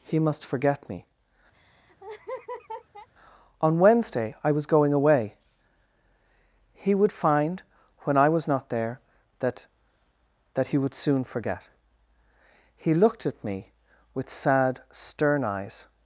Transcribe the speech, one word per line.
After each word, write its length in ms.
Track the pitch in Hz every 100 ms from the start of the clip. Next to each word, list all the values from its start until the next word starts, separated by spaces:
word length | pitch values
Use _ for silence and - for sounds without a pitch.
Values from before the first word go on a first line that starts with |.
He 160 | - 156
must 260 | 156 147
forget 420 | - 131 139 143 -
me. 160 | 90 - _ _ _ _ _ _ _ _ _ 392 427 - 508 - 494 - 453 _ 403 466 _ - - _ _
On 180 | 160 165
Wednesday 560 | 196 233 220 127 110 -
I 80 | 151
was 160 | 147 147
going 260 | 156 147
away. 420 | 143 147 143 104 _ _ _ _ _ _ _ _ _ _ _ _ _ _
He 220 | _ 196
would 180 | 196 202
find 500 | - 160 147 151 185 - _ _ _
when 160 | - 139
I 120 | 147
was 180 | 165 151
not 220 | 135 -
there 320 | 117 113 127 _ _ _ _
that 280 | 127 - - _ _ _ _ _ _ _ _
that 160 | - 131
he 80 | 147
would 180 | 135
soon 280 | - 151 139
forget. 460 | 123 123 107 90 - _ _ _ _ _ _ _ _ _ _
He 200 | _ 170
looked 320 | 160 226 - 147
at 160 | -
me 280 | 110 98 - _ _ _ _
with 140 | 131 -
sad, 520 | - 151 135 131 123 _
stern 520 | - - - 147 147
eyes. 440 | 113 98 101 - - _